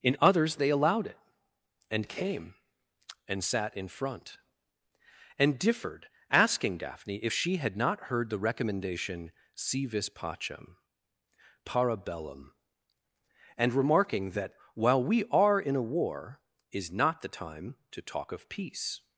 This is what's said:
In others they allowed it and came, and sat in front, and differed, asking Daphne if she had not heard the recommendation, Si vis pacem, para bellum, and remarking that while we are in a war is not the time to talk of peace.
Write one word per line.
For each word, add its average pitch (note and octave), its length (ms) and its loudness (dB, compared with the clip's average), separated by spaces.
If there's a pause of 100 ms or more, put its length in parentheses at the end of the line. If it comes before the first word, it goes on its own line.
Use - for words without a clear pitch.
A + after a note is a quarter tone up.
In C3 180 4
others D#3+ 360 6
they C#3+ 140 2
allowed D#3 380 2
it - 100 -14 (720)
and G#2+ 200 -2
came, D#3 460 -6 (720)
and G2 160 -2
sat G#2+ 340 -2
in F#2+ 100 -6
front, - 500 -8 (1000)
and C#3+ 220 4
differed, A#2 480 -2 (220)
asking C3 480 4
Daphne E2 400 -8
if A2 160 -2
she F3+ 260 0
had B2 200 -2
not C#3+ 280 0
heard A#2 240 -2
the G#2+ 100 -2
recommendation, F#2+ 920 -4 (220)
Si - 300 -4
vis G#2 240 -4
pacem, D#2+ 640 -10 (920)
para B2 320 2
bellum, D#2 560 -8 (1040)
and A#2 160 2
remarking C3+ 580 2
that F#2+ 240 -4 (200)
while A#2+ 280 4
we G3+ 220 2
are G3+ 340 4
in C#3 160 -2
a C3 80 0
war A2 580 -4 (300)
is F2 220 -6
not D3 280 2
the - 80 -8
time E2+ 480 -10 (140)
to - 100 -12
talk - 300 -8
of - 180 -10
peace. - 520 -8 (180)